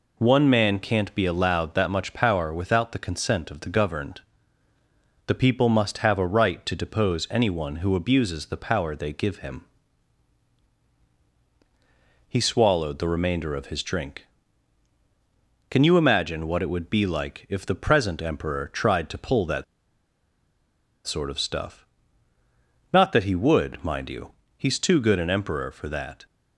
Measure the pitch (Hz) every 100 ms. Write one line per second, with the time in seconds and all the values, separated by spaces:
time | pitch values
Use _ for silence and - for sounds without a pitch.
0 | _ _ 117 139 147 120 107 98 - 110
1 | 98 - 90 87 90 87 82 95 87 98
2 | - - 123 98 80 82 90 117 117 -
3 | - 90 - 101 76 78 90 101 101 80
4 | 71 - _ _ _ _ _ _ _ _
5 | _ _ - 101 127 120 120 110 101 -
6 | 110 98 90 107 107 78 - 87 - 110
7 | 101 82 - 113 117 85 73 76 95 95
8 | 98 135 104 80 - - - 110 82 73
9 | 73 73 104 98 - - - _ _ _
10 | _ _ _ _ _ _ _ _ _ _
11 | _ _ _ _ _ _ _ _ _ _
12 | _ _ _ 127 - - 107 87 76 73
13 | 85 85 90 87 80 71 - 76 - 90
14 | 69 - _ _ _ _ _ _ _ _
15 | _ _ _ _ _ _ _ 127 151 180
16 | 151 101 82 80 80 85 87 87 82 107
17 | 98 80 71 - - 95 - 92 - 151
18 | 107 80 82 76 80 69 71 - 113 90
19 | 78 - - 127 82 71 - _ _ _
20 | _ _ _ _ _ _ _ _ _ _
21 | - 80 69 69 - 78 - - _ _
22 | _ _ _ _ _ _ _ _ _ 180
23 | 185 123 98 90 123 143 69 - 82 71
24 | 65 62 - _ _ _ 135 - - 170
25 | 110 95 85 98 101 76 67 - 78 73
26 | 67 - - _ _